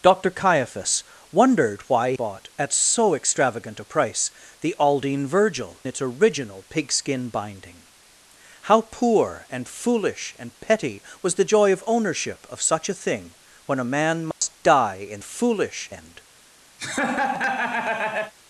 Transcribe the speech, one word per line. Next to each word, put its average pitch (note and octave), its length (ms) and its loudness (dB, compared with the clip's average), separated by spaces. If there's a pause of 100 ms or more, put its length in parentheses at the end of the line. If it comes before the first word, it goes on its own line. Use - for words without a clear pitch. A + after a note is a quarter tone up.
Doctor F#3 300 6
Caiaphas C#3+ 720 0 (280)
wondered D#3+ 520 4
why B2+ 300 2
bought, G#2+ 460 -6
at C#3 140 -2
so A3 420 2
extravagant B2+ 680 -2
a G#2 40 -12
price, A#2+ 460 -2 (300)
the D#3+ 180 -2
Aldine C#3 480 0
Virgil C3 600 -2
its - 160 -6
original B2+ 680 0
pigskin C3 600 -4
binding. G#2 540 -10 (800)
How A3 260 6
poor D3+ 600 2
and B2+ 180 -6
foolish G#3 720 -2
and A#2+ 220 -14
petty C3+ 400 0 (200)
was F3+ 140 -2
the G3 100 2
joy G#3 280 6
of F3+ 120 -2
ownership G#3 640 -2
of - 120 -12
such - 260 -2
a G3 60 -4
thing G#2+ 400 -6 (320)
when C3+ 140 -2
a B2 120 -4
man D#3+ 320 0
must - 380 -8
die G#2+ 440 4
in G2+ 160 -12
foolish G#3 680 -2
end! E2+ 320 -18 (2250)